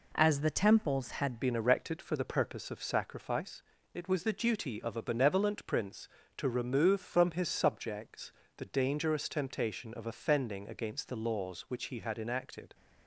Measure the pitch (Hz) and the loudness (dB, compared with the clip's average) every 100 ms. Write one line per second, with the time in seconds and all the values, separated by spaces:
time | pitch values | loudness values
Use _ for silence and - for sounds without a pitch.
0 | - - 160 143 151 - 208 220 - 135 | -6 4 4 6 0 4 6 6 4 -2
1 | 123 - 139 117 131 117 113 - - 160 | -2 -4 -4 0 0 2 4 2 2 -8
2 | - - - - 117 113 - 117 - 117 | -2 -2 0 0 -2 -4 -10 -10 0 0
3 | 101 123 - 123 190 - _ _ _ - | 0 -12 -4 -4 -4 -16 _ _ _ -10
4 | 175 185 220 208 233 226 143 104 120 110 | -2 0 0 0 0 0 -4 -4 -4 -4
5 | - 117 139 185 208 208 - 123 101 - | -2 4 4 4 0 -2 -2 -2 -2 -10
6 | - - _ - 135 120 120 135 170 196 | -18 -20 _ -4 -2 0 0 4 4 2
7 | - 175 175 165 175 - 147 117 117 104 | 0 4 4 2 -4 2 2 2 -6 -6
8 | 113 - - _ _ - 113 135 131 147 | -8 -16 -18 _ _ -12 -4 0 0 0
9 | 160 151 - 160 135 - 113 - 113 113 | 0 -2 -2 -4 -4 -2 -4 -4 -10 -8
10 | 110 - - 147 120 98 104 110 110 120 | -8 -4 2 2 2 -4 -8 -6 -6 -6
11 | - 117 113 107 92 90 - 123 - 120 | -6 -2 0 0 -2 -6 -8 -6 -6 -6
12 | 98 110 110 127 - - 104 - _ _ | -6 -4 -4 -4 -6 -14 -14 -20 _ _